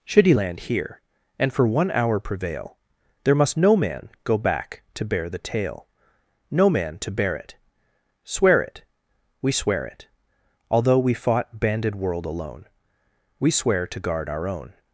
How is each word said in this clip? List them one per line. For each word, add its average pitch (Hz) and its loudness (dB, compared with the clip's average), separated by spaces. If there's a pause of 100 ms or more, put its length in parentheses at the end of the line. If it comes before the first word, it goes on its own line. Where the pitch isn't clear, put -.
Should 208 6
he 180 6
land 95 0
here, - -6 (360)
and 131 0
for 127 4
one 151 0
hour 117 0
prevail, 90 -8 (460)
There 143 4
must 143 2
no 196 6
man 82 -2 (140)
go 110 2
back - -2 (120)
to - -6
bear 92 -2
the 98 -8
tale: - -6 (640)
No 185 4
man 85 -2
to - -8
bear 98 -2
it - -16 (680)
Swear 175 4
it! - -12 (580)
We 135 0
swear 90 -2
it! - -18 (600)
Although 123 4
we 127 2
fought 113 -2
banded 110 -2
world 87 -4
alone, 78 -8 (760)
We 139 2
swear 95 -2
to - -10
guard 82 -4
our 78 -6
own. 78 -8 (200)